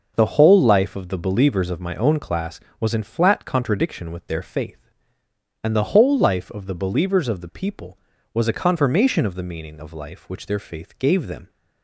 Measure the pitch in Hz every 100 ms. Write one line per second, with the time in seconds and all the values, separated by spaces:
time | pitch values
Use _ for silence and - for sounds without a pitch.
0 | _ - 110 - 156 202 127 101 98 98
1 | 90 92 92 98 143 98 87 87 90 85
2 | 123 156 - 82 82 - _ _ 110 110
3 | - - 180 208 - 127 120 101 170 -
4 | 82 85 _ 80 - 143 110 _ _ _
5 | _ _ _ _ _ _ 110 107 104 202
6 | 269 277 135 92 - 104 95 90 95 110
7 | 185 190 127 95 85 - 190 - 90 -
8 | _ _ _ 113 113 - 175 175 131 151
9 | 254 - 110 90 90 82 78 78 76 78
10 | 73 - - 92 - 104 - 80 - -
11 | 135 185 104 78 85 _ _ _